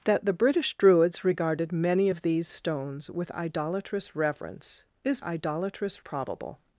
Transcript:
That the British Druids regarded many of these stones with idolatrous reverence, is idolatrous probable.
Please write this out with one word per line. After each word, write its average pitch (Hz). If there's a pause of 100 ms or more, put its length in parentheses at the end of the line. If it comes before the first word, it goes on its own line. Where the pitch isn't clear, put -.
That 208
the 202
British 277
Druids 175
regarded 165
many 180
of 175
these 165
stones 143
with 175
idolatrous 170
reverence, - (180)
is 269
idolatrous 170
probable. - (200)